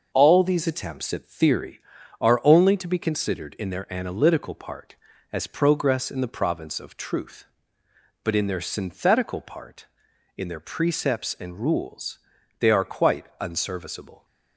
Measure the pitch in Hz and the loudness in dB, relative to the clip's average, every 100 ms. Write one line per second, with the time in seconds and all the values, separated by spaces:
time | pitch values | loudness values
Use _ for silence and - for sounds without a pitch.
0 | _ 131 147 180 180 180 160 - 87 71 | _ 4 6 6 4 0 -2 -4 -10 -10
1 | - 80 _ - 160 101 67 - _ - | -8 -8 _ 2 2 2 -2 -14 _ -20
2 | - - 117 120 143 165 190 202 170 175 | -20 0 2 4 6 8 6 2 -2 -2
3 | - 151 - 87 76 - 98 92 - 92 | -2 -4 -4 -4 -6 -8 -6 -6 -6 -6
4 | 92 95 151 165 - 85 - 69 _ - | -6 2 2 2 -4 -12 -10 -12 _ -20
5 | _ _ _ 98 - - 143 147 143 131 | _ _ _ -8 -8 0 2 2 2 0
6 | - 139 127 - 92 82 78 - 78 - | -4 -6 -6 -2 -2 -2 -8 -12 -14 -14
7 | - 156 69 - _ _ _ _ _ _ | -6 -6 -6 -18 _ _ _ _ _ _
8 | _ _ - 104 101 92 - - 92 - | _ _ -2 0 0 -4 -6 -6 -6 -2
9 | 175 240 - 82 - - - - - _ | 0 2 0 -8 -10 -16 -16 -20 -20 _
10 | _ _ _ - 92 80 - - 170 - | _ _ _ -10 -8 -8 -12 -2 -2 0
11 | 143 117 - - 90 90 127 147 65 - | -2 -4 -6 -10 -12 -6 -2 -2 -4 -10
12 | - - _ _ _ _ 113 104 95 - | -14 -14 _ _ _ _ 4 4 0 0
13 | 160 76 - _ 92 85 - 90 82 - | 2 2 -8 _ -8 -6 -6 -8 -8 -14
14 | 73 - _ _ _ | -16 -20 _ _ _